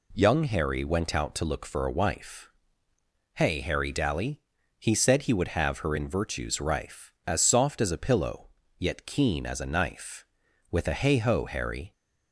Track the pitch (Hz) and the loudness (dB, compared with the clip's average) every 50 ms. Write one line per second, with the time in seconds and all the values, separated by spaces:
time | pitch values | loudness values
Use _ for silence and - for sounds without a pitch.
0 | _ _ - - 95 104 127 160 160 127 104 87 76 67 67 65 69 73 85 85 | _ _ 0 4 4 6 6 4 2 0 0 0 0 0 0 -2 0 0 0 0
1 | 82 - - 80 76 67 - - 87 78 71 - - - - 69 67 65 64 82 | 0 0 0 -2 -2 -2 -4 -4 -2 -2 -4 -4 -8 -6 -4 -2 -2 -2 0 0
2 | 101 95 - - - - - - - - _ _ _ _ _ _ _ _ _ _ | 0 0 -2 -4 -12 -16 -16 -18 -18 -20 _ _ _ _ _ _ _ _ _ _
3 | _ _ _ _ _ _ _ - 165 110 82 69 - - 76 71 69 71 69 76 | _ _ _ _ _ _ _ 0 0 0 0 -2 -2 -2 -2 0 -2 -2 -2 -2
4 | 78 73 73 80 104 139 151 _ _ _ _ _ _ _ _ _ - 113 107 - | 0 0 0 -2 -2 -4 -6 _ _ _ _ _ _ _ _ _ 0 2 2 4
5 | - - 127 - - - 120 90 85 - - 85 78 71 73 - - 80 76 76 | 4 4 4 4 4 0 0 2 0 -2 0 0 0 0 0 -2 -2 -2 -2 -2
6 | 73 69 92 95 110 - - 67 60 57 - - 69 - - 127 - - - - | -2 -2 -2 -2 -2 -2 -4 -8 -6 -6 -6 -4 -2 -2 -2 -2 -4 -10 -16 -20
7 | - - _ _ _ - 82 78 - - - 120 131 143 - - 120 90 82 - | -20 -20 _ _ _ -2 0 2 4 6 6 6 4 4 2 -2 0 0 0 -2
8 | - - 127 101 71 58 - - - - _ _ _ _ _ _ 92 85 - - | 2 2 2 2 2 -2 -6 -8 -16 -20 _ _ _ _ _ _ -4 -4 -4 -4
9 | _ - - - 143 120 85 71 62 62 64 - 67 65 73 90 87 64 - - | _ -6 0 2 2 2 2 0 -4 -6 -6 -6 -4 -2 0 0 0 0 -2 -10
10 | - - - - - _ _ _ _ _ _ _ _ _ - 85 - 80 76 - | -16 -16 -16 -18 -20 _ _ _ _ _ _ _ _ _ -2 0 0 0 -2 0
11 | - 139 143 123 107 123 107 76 58 - - 67 60 58 58 65 87 - _ _ | 2 2 2 4 2 2 0 0 0 -4 -4 -4 -4 -4 -6 -8 -10 -14 _ _
12 | _ _ _ _ _ _ | _ _ _ _ _ _